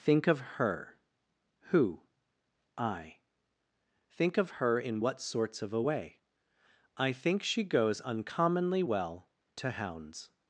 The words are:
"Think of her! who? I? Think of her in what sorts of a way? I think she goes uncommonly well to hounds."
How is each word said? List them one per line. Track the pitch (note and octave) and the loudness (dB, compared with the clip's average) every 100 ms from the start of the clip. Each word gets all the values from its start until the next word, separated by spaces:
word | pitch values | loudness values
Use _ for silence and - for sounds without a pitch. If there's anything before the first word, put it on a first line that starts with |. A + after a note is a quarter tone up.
"Think | - D3+ | 6 4
of | D3+ D3 B2+ - | 4 2 -2 0
her! | A#2 D#2+ - - _ _ _ _ _ _ - | 0 0 -10 -20 _ _ _ _ _ _ 2
who? | F3+ G#2+ D#2+ _ _ _ _ _ _ _ | 4 4 0 _ _ _ _ _ _ _
I? | - A#2 F2 D#2+ - _ _ _ _ _ _ _ _ _ | -4 -4 -4 -10 -20 _ _ _ _ _ _ _ _ _
Think | - E3+ | -2 0
of | F#3+ F3+ | 2 -2
her | - B2 A#2 | 0 2 2
in | B2 A2 | 0 0
what | A#2+ - | -2 -2
sorts | - A#2 A2 - | -6 -2 -2 -4
of | G#2 | -4
a | A2+ | -2
way? | B2 D3 E2 _ _ _ _ _ _ _ _ - | 0 -2 -8 _ _ _ _ _ _ _ _ -4
I | C3 | -2
think | C3 E3+ G3 | 0 0 0
she | - - | 0 -2
goes | F#3+ C#3 A2 G#2 | 2 4 4 0
uncommonly | B2 A2 G#2 - E3+ F3+ F3+ F#3 | -4 -6 -4 0 2 2 0 0
well | E3+ G2+ F2 F2 _ _ _ - | 0 0 -2 -8 _ _ _ -8
to | B2+ | -8
hounds." | G#2+ G2 E2 D#2 D#2 - _ | -6 -8 -8 -14 -16 -20 _